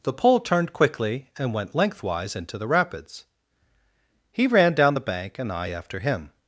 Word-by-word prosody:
The - - -2
pole 250 0 +5
turned 175 -5 0
quickly 120 +4 0
and 130 -5 -3
went 105 +4 -6
lengthwise 105 - -2
into 90 +5 -9
the 105 0 -7
rapids. 175 +3 -1 1.1
He 250 +2 +2
ran 190 -9 +6
down 145 -2 +5
the 135 - -2
bank 90 +5 -7
and 125 -6 -5
I 90 0 -5
after 85 +2 -9
him. 95 - -3
130 Hz, 175 wpm, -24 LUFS, -, 1.1 s, ran